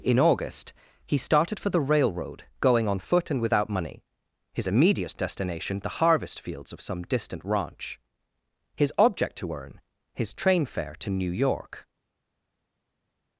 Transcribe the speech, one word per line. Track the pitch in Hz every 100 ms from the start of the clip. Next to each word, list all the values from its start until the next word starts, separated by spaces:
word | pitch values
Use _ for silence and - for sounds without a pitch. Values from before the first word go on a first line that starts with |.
In | 117 123
August | 160 135 85 - - - _ _ -
he | 143
started | - 151 165 208
for | 202
the | 170
railroad, | 139 151 123 87 71 - - _
going | 135 120 110
on | 98
foot | - 175 -
and | 135
without | 113 107 107
money, | 98 85 - _ _ _ _ _
his | - 95
immediate | 104 175 135 85 -
destination | 107 - 92 85 - 98
the | 95 -
harvest | 165 156 92 -
fields | - 71 71
of | -
some | - 90
distant | 87 123 - 85
ranch, | 90 104 87 - - - _ _ _ _ _ _ _
his | - 143 -
object | 226 - 95 -
to | 90
earn | 73 69 - _ _ _
his | - 113
train | - 185 180
fare | 147 - 73 73
to | -
New | 95 90
York. | 92 131 78 - - - _ _ _ _ _ _ _ _ _ _ _ _ _ _